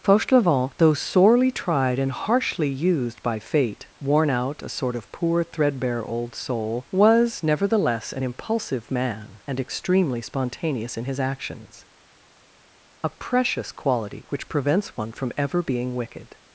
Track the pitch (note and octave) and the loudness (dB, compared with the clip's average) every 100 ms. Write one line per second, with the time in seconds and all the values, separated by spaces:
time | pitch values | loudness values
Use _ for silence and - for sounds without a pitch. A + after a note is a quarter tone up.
0 | - G#3 - B3+ F#3 C3+ C3 - D#3+ D3+ | 6 4 6 4 6 2 0 4 4 4
1 | - F#3 G3 A#3+ B3+ - - D3+ C3 B2+ | 0 4 6 6 2 0 -2 2 2 0
2 | C3+ C3 - B3 - - D3 C3+ F3 D#3+ | -2 -4 0 0 0 -2 -2 0 0 2
3 | A#2+ - A#2+ A2 - D3+ A#2+ - - _ | -2 -4 -4 -4 0 0 0 -4 -16 _
4 | C#3 D3 D3+ B2 B2+ D3+ - - B2+ A#2+ | 0 2 4 2 0 -4 -10 -4 -4 -4
5 | - - E3+ E3+ E3 - D3 C3+ B2 A#2+ | -8 -4 0 0 -2 0 0 0 -2 -2
6 | - A#2 A#2+ - - A#2+ A2 A#2+ - F#3+ | -4 -4 -6 -8 -6 -4 -2 -4 -2 4
7 | G#3+ A3+ A#3 - D#3 D3+ G3 G#3+ D3 A#2 | 6 6 2 0 0 0 2 2 2 -2
8 | - C3+ C3 A#2+ - A3+ - B2+ - B2+ | -4 -4 -4 -6 -4 -4 -2 -6 -2 -2
9 | B2+ G#2+ G#2+ G#2 - C3 B2+ - - F#3 | -2 -4 -12 -14 -6 -6 -6 -6 2 2
10 | E3 A#2+ - C3+ B2+ - D#3+ C3 A#2+ - | 2 -2 -4 -4 -4 -2 -4 -2 -4 -6
11 | B2 C3+ C3 C3+ - - A2 - - _ | -4 -2 -2 -4 -8 -12 -14 -20 -20 _
12 | _ _ _ _ _ _ _ _ _ _ | _ _ _ _ _ _ _ _ _ _
13 | D3+ - - B3 B3 - - - C#3+ B2 | -8 -6 0 0 0 -4 -8 -4 0 0
14 | G#2 - - C#3 - D3+ C3+ F3 - - | -2 -10 -8 -8 -4 -2 2 0 -2 -8
15 | A2 - B2 - C#3+ F3 E3 B2 B2 B2 | -8 -6 -6 -4 -2 -2 -2 -2 -2 -4
16 | A#2 - A2+ - _ | -6 -10 -18 -20 _